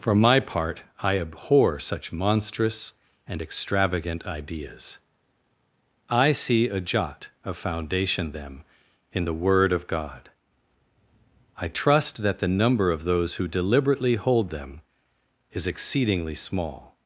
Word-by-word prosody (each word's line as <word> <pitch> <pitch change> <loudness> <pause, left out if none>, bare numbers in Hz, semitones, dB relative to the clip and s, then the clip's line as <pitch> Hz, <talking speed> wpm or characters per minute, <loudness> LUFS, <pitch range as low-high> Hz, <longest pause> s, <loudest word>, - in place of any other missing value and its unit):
For 105 -3 +2
my 120 +5 +8
part 85 -9 -3 0.2
I 95 0 +2
abhor 80 - +3
such - - -6
monstrous 110 +4 -1 0.3
and - - -6
extravagant 90 -4 -1
ideas. 75 -2 -9 1.1
I 125 +5 +5
see 120 -5 +3
a 100 -4 -3
jot 90 - -3
of - - -6
foundation 85 +1 -2
them 70 -2 -12 0.5
in 90 - -2
the 85 - -2
Word 95 +3 +3
of 90 0 -1
God. 75 -5 -6 1.3
I 85 - -5
trust 145 - +2
that 100 -2 -1
the 95 - +1
number 100 0 +3
of 80 -1 -3
those 90 -1 0
who 90 - -2
deliberately 120 - +2
hold 115 -4 +1
them 75 0 -11 0.7
is - - -5
exceedingly 95 - 0
small. - - -6
95 Hz, 125 wpm, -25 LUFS, 80-110 Hz, 1.3 s, my